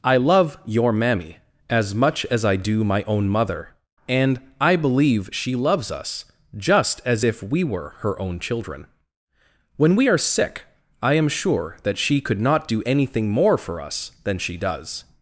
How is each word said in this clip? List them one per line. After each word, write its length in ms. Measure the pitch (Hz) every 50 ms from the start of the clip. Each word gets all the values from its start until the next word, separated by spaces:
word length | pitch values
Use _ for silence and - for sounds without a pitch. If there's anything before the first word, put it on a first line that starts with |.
| -
I 140 | 127 131
love 400 | 127 127 147 185 190 180 156 - - -
your 260 | 110 107 117 113 120
mammy 460 | 110 107 117 123 120 90 82 80 - - _ _ _ _ _ -
as 240 | 120 113 107 98 101
much 320 | 110 131 135 127 - -
as 180 | - 123 113 110
I 120 | 104 98
do 280 | 95 92 104 107 110 107
my 200 | 101 98 104 -
own 260 | 107 107 104 101 98
mother, 460 | 101 110 113 98 87 76 82 - _ _ _ _ _ _ _ -
and 320 | 123 131 131 135 131 123 - - _ _
I 160 | 135 165 185
believe 540 | 170 151 135 123 131 151 147 120 104 95 -
she 240 | - - - 127 127
loves 360 | 120 127 151 196 160 117 -
us 340 | 80 67 - - - - - _ _ _ _ _ -
just 440 | 104 95 127 123 - - - - - -
as 200 | 123 120 107 117
if 180 | 117 107 -
we 220 | 95 98 135 175 185
were 320 | 143 104 87 73 76 - -
her 200 | - 104 - -
own 200 | 95 92 87 87
children. 460 | - - 120 117 110 - 71 69 - _ _ _ _ _ _ _ _ _ _ _ _ _ _ _ _ _ _
When 200 | - 143 160 185
we 120 | 220 269
are 100 | 262 196
sick 480 | 147 - - - - - - - - - _ _ _ _ _ _ _
I 120 | - 127 147
am 140 | 156 156
sure 500 | 147 - - - 196 139 87 78 82 - - -
that 140 | 104 101
she 240 | - - - 147 139
could 180 | - - 113 98
not 280 | 110 131 156 156 -
do 140 | - 113 110 -
anything 460 | 120 135 143 135 123 - 113 110 104
more 280 | 104 123 175 214 180
for 220 | 127 - - 85 82
us 320 | 71 73 - - - - _ _ _
than 140 | 107 98
she 200 | 90 - - 87
does." 460 | 85 98 95 82 69 - - - - - _ _ _